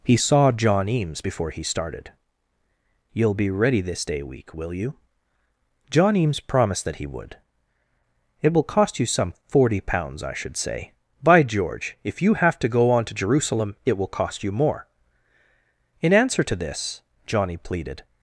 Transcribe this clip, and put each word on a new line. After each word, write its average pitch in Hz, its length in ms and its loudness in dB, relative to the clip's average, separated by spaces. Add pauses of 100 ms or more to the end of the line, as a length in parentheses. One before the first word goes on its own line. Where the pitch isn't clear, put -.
He 120 140 4
saw 143 340 4
John 104 380 0
Eames 101 320 -4
before 85 320 -6
he 80 120 -10
started. - 500 -8 (960)
"You'll 107 240 0
be 98 160 0
ready 107 300 2
this 87 240 -6
day 73 180 -4
week, 67 320 -14
will 80 200 -10
you?" 107 220 -6 (920)
John 196 280 4
Eames 156 240 2
promised 113 440 0
that 80 120 -6
he 73 100 -8
would. 64 300 -12 (1040)
"It - 100 4
will 165 120 2
cost - 340 0
you 120 80 0
some 95 280 -2 (120)
forty 117 340 4
pounds, 76 440 -4
I 65 100 -8
should - 220 -10
say. - 360 -8 (300)
By 165 200 8
George, 95 600 -4
if - 180 -8
you 196 140 4
have 175 240 2
to 131 100 0
go 120 220 4
on 120 140 2
to - 100 -10
Jerusalem, 107 640 -2 (100)
it 113 100 2
will 95 220 -4
cost - 240 -4
you 98 100 -4
more." 123 360 -2 (1120)
In 165 100 2
answer 220 320 2
to - 120 -2
this, - 440 -8 (240)
Johnny 95 320 -2
pleaded 78 480 -8 (180)